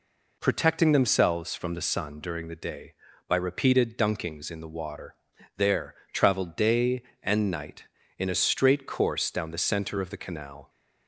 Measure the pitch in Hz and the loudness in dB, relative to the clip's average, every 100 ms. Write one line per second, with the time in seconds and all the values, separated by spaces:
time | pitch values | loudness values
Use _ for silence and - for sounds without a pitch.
0 | _ _ _ _ - - 160 - 160 147 | _ _ _ _ -2 2 0 4 4 6
1 | 123 - 98 85 82 - 87 85 - 87 | 4 4 4 2 -6 -6 -4 -2 -2 -4
2 | 76 73 87 82 82 82 85 73 76 _ | -6 -8 -6 -6 -6 -8 -8 -8 -14 _
3 | - _ _ 90 90 - 135 127 120 - | -20 _ _ 0 0 2 4 4 2 2
4 | 107 104 87 76 73 80 80 80 78 76 | 0 0 -6 -8 -10 -8 -8 -8 -8 -8
5 | 73 _ _ _ - - 101 92 73 - | -14 _ _ _ -20 0 2 2 -4 -16
6 | _ - 101 95 90 80 110 120 123 127 | _ 2 2 4 -4 0 2 2 0 -2
7 | - _ - 107 104 82 76 - - _ | -8 _ 0 0 2 -2 -6 -16 -20 _
8 | _ _ 95 87 - - 131 143 - - | _ _ -2 0 -2 2 2 2 -4 0
9 | 95 76 - 90 82 85 - 101 98 98 | 0 0 -4 -4 -6 -4 0 0 -2 -4
10 | 90 101 - 80 71 71 73 _ _ _ | -4 -8 -8 -8 -10 -14 -20 _ _ _